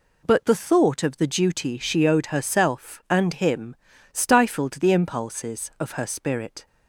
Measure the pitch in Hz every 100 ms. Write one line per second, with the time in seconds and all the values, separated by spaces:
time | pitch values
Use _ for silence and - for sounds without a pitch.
0 | _ _ - 226 - 226 - 349 214 135
1 | 156 - 147 185 185 170 - 135 - 165
2 | 156 156 - 147 - 202 175 123 - -
3 | _ 185 190 156 180 113 113 - _ _
4 | _ - - 247 233 - 139 139 180 185
5 | 175 127 113 - 117 113 - _ 139 -
6 | 120 - 147 123 110 - _ _